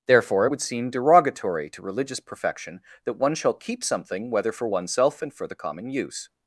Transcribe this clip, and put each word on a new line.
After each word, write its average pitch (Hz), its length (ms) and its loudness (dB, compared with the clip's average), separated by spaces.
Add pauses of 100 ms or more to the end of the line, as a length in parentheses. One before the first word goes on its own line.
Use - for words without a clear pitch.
Therefore 110 380 6
it 131 60 4
would 139 140 -2
seem 123 280 -6
derogatory 123 800 4
to - 120 -18
religious 120 380 -6
perfection - 600 -8 (240)
that 120 100 -4
one 139 200 0
shall 131 200 0
keep 247 300 -8
something 101 460 -4
whether 107 220 0
for 117 160 -6
oneself 101 540 0
and 143 120 -8
for - 140 -10
the - 80 -14
common 87 340 -10
use. 104 400 -8 (160)